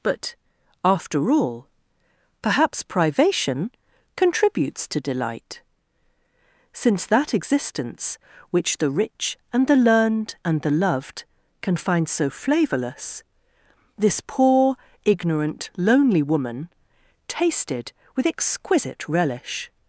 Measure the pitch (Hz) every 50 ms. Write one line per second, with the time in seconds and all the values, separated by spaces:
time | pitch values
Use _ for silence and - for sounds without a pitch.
0 | _ 214 - _ - - - _ _ _ _ _ _ _ _ _ - 185 196 175
1 | - - - 143 147 214 294 311 202 127 117 117 - _ _ _ _ _ _ _
2 | _ _ _ _ _ _ _ _ - 214 185 254 320 - - - - _ - 190
3 | 165 156 143 - 294 392 381 - - - 127 131 175 247 _ _ _ _ _ _
4 | _ _ _ - 370 359 330 - - 415 _ - 147 - - - - - - 151
5 | - 143 127 127 123 113 117 - _ _ - - _ _ _ _ _ _ _ _
6 | _ _ _ _ _ _ _ _ _ _ _ _ _ _ _ - - 247 202 180
7 | - - 214 254 294 - - 185 - - 277 277 - - _ - 123 120 - -
8 | - - - - _ _ - - - _ - 175 170 - - _ 160 139 135 165
9 | 220 - _ - - - - _ _ _ - 247 262 269 285 262 240 226 226 226
10 | 220 220 220 220 214 - - _ _ 175 160 151 - 151 147 160 196 185 147 131
11 | 135 - - - - _ _ _ _ _ _ _ - 196 180 - - - 180 170
12 | 160 - - - 147 139 - - - 269 294 339 320 - 147 127 123 120 127 -
13 | - - - - _ _ _ _ _ _ _ _ _ _ _ _ _ _ _ -
14 | 208 208 - - _ - - - 262 262 262 262 262 262 254 _ _ _ _ _
15 | _ 208 202 180 - 170 160 151 151 151 156 - - - _ - 175 208 247 277
16 | 285 262 202 160 143 139 156 151 131 120 117 123 156 - _ _ _ _ _ _
17 | _ _ _ _ _ - - - 349 349 - - - - 269 120 233 - _ _
18 | _ _ _ 262 254 320 - - - - - - - - 381 302 - - - -
19 | - - 147 175 175 143 123 117 - - - - - - _ _ _